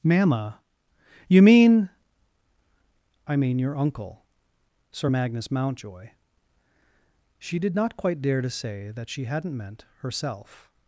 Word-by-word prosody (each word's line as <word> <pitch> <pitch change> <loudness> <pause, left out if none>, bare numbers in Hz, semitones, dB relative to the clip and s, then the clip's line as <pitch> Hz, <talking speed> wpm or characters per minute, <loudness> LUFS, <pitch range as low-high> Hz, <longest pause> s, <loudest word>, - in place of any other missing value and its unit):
"Mamma, 160 - +1 0.7
you 185 0 +8
mean?" 225 -1 +8 1.4
"I 150 - -3
mean 130 -3 -1
your 135 +3 -4
uncle, 135 -8 -6 0.7
Sir 145 - -4
Magnus 125 -4 -4
Mountjoy." 120 -7 -7 1.3
She 175 0 -7
did 195 0 -3
not 220 +2 -3
quite 175 -6 -4
dare 135 -1 -1
to 130 - -5
say 105 -4 -10
that 115 +1 -13
she 135 -3 -8
hadn't 155 +5 -7
meant 105 -2 -14
herself. - - -10
135 Hz, 120 wpm, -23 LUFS, 115-175 Hz, 1.4 s, you